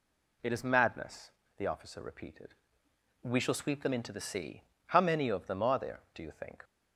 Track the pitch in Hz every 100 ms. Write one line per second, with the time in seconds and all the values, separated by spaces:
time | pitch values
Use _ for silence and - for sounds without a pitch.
0 | _ _ _ _ 120 117 127 127 117 -
1 | - - - _ _ _ 98 78 80 -
2 | - - 73 - - _ _ _ _ _
3 | _ _ 135 123 135 131 - 143 147 123
4 | 117 104 - 98 73 - _ _ - 170
5 | 180 156 131 92 - 95 117 131 - -
6 | _ - 80 - - - - _ _